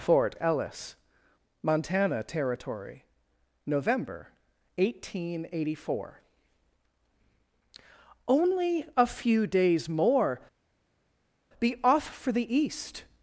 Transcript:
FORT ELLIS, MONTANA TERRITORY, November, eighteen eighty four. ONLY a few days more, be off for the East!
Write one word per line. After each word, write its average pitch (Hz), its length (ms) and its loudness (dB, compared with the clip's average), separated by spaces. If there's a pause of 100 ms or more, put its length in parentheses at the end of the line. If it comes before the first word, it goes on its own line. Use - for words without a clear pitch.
FORT 135 400 2
ELLIS, 147 540 -4 (680)
MONTANA 156 600 0
TERRITORY, 123 800 -6 (640)
November, 143 640 -2 (500)
eighteen 170 720 -4
eighty 156 380 -4
four. 113 320 -6 (2000)
ONLY 349 600 2 (100)
a 247 100 6
few 220 400 2
days 175 440 2
more, 165 500 2 (1200)
be 240 240 0
off 285 180 4
for - 300 -6
the 233 200 -2
East! - 520 -4 (180)